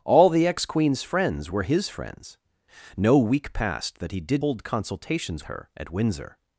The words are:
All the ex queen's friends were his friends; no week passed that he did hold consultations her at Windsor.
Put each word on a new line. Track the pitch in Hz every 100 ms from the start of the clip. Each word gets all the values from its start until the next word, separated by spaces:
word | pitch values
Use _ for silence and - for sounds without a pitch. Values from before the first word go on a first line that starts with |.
All | - 135 180
the | 165 170
ex | 170
queen's | - 160 156 131
friends | - 180 175 73 76
were | 98
his | 92 165 -
friends; | - 58 - - - _ _ _ - - -
no | 104 143
week | 110 143 -
passed | - 107 65 - _
that | 87
he | 98
did | 78 143
hold | 147 113
consultations | - 117 95 95 - 165 - 78
her | - 50 - -
at | 78
Windsor. | 85 113 76 - - _